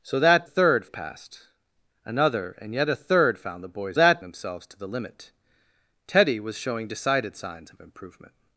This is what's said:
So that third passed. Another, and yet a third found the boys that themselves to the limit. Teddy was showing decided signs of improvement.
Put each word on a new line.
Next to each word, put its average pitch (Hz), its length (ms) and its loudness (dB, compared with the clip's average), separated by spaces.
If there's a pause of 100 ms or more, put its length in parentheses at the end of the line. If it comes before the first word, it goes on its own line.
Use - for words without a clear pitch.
So 135 160 -2
that 170 280 4
third 156 440 2
passed. - 600 -16 (580)
Another, 117 540 0
and 107 140 -12
yet 147 160 -2
a 143 60 0
third 156 440 2
found 90 240 -10
the 95 40 -14
boys 98 300 -6
that 165 280 4
themselves 90 460 -12
to - 120 -20
the 98 100 -10
limit. 110 420 -10 (760)
Teddy 160 320 4
was 107 180 -8
showing 113 300 -6
decided 113 500 -2
signs 82 340 -14
of - 100 -20
improvement. - 520 -18 (240)